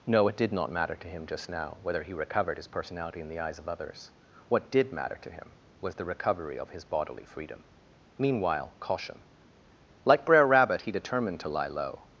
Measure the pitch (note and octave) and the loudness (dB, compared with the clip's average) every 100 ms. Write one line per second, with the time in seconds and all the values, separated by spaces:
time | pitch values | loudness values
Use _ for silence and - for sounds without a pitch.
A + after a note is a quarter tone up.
0 | - A2+ G2+ G#2 A2+ G2 C2 E2+ D#2+ E2 | 4 4 4 2 0 0 -2 -2 -2 -4
1 | F2 E2+ D#2 D#2 - E2+ D2+ D2+ F2 E2+ | -10 -10 -8 -8 -6 -6 -6 -6 -4 -4
2 | D#2+ F2 D2 G#2+ F2 D2+ - F2 - F2 | -4 -8 -2 -2 -2 -4 -6 -8 -6 -8
3 | E2+ E2+ D#2 E2 D#2+ D#2 E2 E2+ D2+ - | -8 -8 -10 -6 -6 -8 -8 -8 -8 -12
4 | - - - - - A#2 - C3 B2 E2 | -20 -20 -20 -20 0 0 4 2 2 -2
5 | C2 - - - - - - - F#2 - | -6 -8 -12 -14 -16 -20 -20 -8 -8 -6
6 | F2 F2 A2+ F2+ D#2 B1+ C2+ F2 - D#2 | -6 -2 0 0 -4 -8 -10 -12 -4 -2
7 | C#2+ A#1+ - - D#2 - - - - - | -2 -8 -14 -12 -12 -14 -18 -20 -20 -20
8 | - - C#3 A#2+ F2+ D2+ C2+ - - F#2 | -20 -2 0 2 0 0 -4 -12 -4 -4
9 | - - - - - - - - - - | -4 -16 -20 -20 -20 -20 -20 -20 -20 -2
10 | - C#3+ - D#3 C#3 C3 A#2+ F2+ - F#2+ | 4 4 8 8 10 8 6 2 -2 -4
11 | - B2+ A2 E2+ D#2 D2+ C#2+ D2 C#2 - | -2 -2 -2 -4 -4 -2 -2 -4 -4 -6
12 | - - | -18 -20